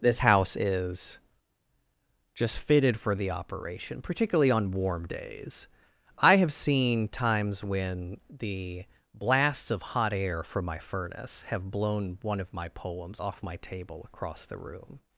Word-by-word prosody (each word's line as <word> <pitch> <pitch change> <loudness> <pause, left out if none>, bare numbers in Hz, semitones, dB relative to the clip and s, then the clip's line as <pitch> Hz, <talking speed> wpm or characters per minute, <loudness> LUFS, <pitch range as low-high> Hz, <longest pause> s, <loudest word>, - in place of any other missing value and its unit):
This 120 -1 +7
house 95 -2 +6
is 90 -2 0 1.2
just 115 -1 +2
fitted 135 -6 +4
for 105 -2 -1
the 95 -1 -3
operation, - - -8
particularly 170 - +2
on 110 -5 +1
warm 95 -3 -3
days. - - -6 0.5
I 185 - +9
have 180 -6 +4
seen 125 -7 +5
times 105 -5 -1
when 95 -1 -5
the 95 -8 -8 0.3
blasts 135 +1 +3
of 110 - -2
hot 115 -4 -1
air 95 -4 -3
from 95 +1 -5
my 80 -3 -6
furnace - - -5
have 95 +1 -5
blown 100 -3 -3
one 105 -3 -3
of 90 - -10
my 85 -2 -8
poems 90 +2 -9
off - - -7
my - - -8
table 90 -1 -11
across - - -9
the - - -12
room." - - -15
100 Hz, 145 wpm, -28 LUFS, 95-120 Hz, 1.2 s, I